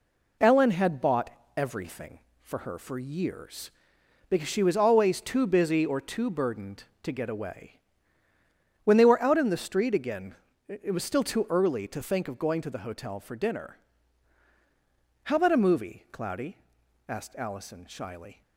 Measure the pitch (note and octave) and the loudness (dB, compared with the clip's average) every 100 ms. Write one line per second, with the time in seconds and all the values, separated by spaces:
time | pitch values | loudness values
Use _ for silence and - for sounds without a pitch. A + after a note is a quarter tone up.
0 | _ _ _ _ A3 C4+ C4 F3 F#3+ C#3 | _ _ _ _ 6 6 4 4 0 2
1 | C#3+ B2 - - _ - C#3 A#2 F2 - | 2 2 -2 -14 _ -6 -4 -6 -10 -14
2 | D#2+ D#2 _ _ _ C3 - F2 - B2+ | -18 -20 _ _ _ -10 -8 -12 -10 -10
3 | C3 D#3 D#3 - - - - _ _ _ | -8 -4 -4 -6 -16 -16 -18 _ _ _
4 | _ _ _ F#3 D3+ - F#3 F#3 G#3+ A3+ | _ _ _ -2 -2 2 2 4 6 6
5 | G3+ F3+ - C4 A#3+ F3 E3 D#3+ D#3 C#3 | 4 0 -2 0 2 2 4 2 0 -2
6 | - - B3 D3+ B2+ G#2+ G2 G2+ - _ | -6 -6 -4 -2 -4 -4 -12 -14 -20 _
7 | - C3 A#2+ G#2+ G2 - - _ _ _ | -8 -6 -6 -6 -8 -10 -20 _ _ _
8 | _ _ _ _ _ _ _ _ - G#3+ | _ _ _ _ _ _ _ _ 4 8
9 | A#3 A#3+ B3+ D#4 B3+ E3+ - F#3+ B3 G3+ | 8 6 4 2 2 -2 -2 -2 0 -2
10 | A#2+ G2+ F#2+ - _ _ - G3+ - F3 | -4 -8 -12 -18 _ _ -14 -10 -4 -4
11 | - C#4+ A#3 A3+ - F3 F#3+ A#2+ G2+ D3+ | 0 0 0 -4 0 2 2 0 -6 -10
12 | - F#3+ D#3+ B2 D#3 E3 D#3 A#2+ F#2 A2 | -4 -4 -4 -4 -2 -2 -6 -10 -10 -10
13 | A#2+ G2 - A#2 A3 D3+ - - _ _ | -10 -10 -12 -6 -4 -4 -12 -20 _ _
14 | _ _ _ _ _ _ _ _ _ _ | _ _ _ _ _ _ _ _ _ _
15 | _ _ - D#4 F4+ D#4 F#3+ E3+ F#2 - | _ _ -4 2 4 4 4 2 0 -14
16 | _ - G#2+ F#2 C#3+ - _ _ _ _ | _ -10 -8 -6 -10 -14 _ _ _ _
17 | - A2 - - A2+ G2 - F#2 F2 - | -10 -10 -10 -10 -8 -8 -14 -18 -18 -12
18 | G2 F2 F2 - _ | -12 -12 -18 -20 _